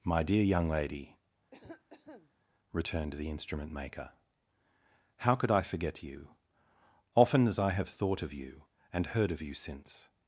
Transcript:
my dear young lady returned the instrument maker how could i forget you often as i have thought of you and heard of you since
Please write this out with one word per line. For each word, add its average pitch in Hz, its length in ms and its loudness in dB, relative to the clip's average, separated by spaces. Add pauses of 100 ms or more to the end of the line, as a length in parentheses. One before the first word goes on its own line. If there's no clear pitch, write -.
my 82 200 2
dear 101 200 4
young 90 240 4
lady 73 500 -2 (1500)
returned 80 420 -2
the 76 160 -6
instrument 76 420 -8
maker 69 400 -10 (1040)
how 123 180 2
could 127 140 0
i 101 120 6
forget 82 420 -4
you 71 320 -14 (800)
often 123 320 6
as 101 100 2
i 98 140 2
have 92 160 -2
thought - 340 -2
of 73 100 -6
you 69 320 -12 (280)
and 92 160 -2
heard 107 240 0
of 78 100 -6
you 73 120 -8
since - 560 -10 (180)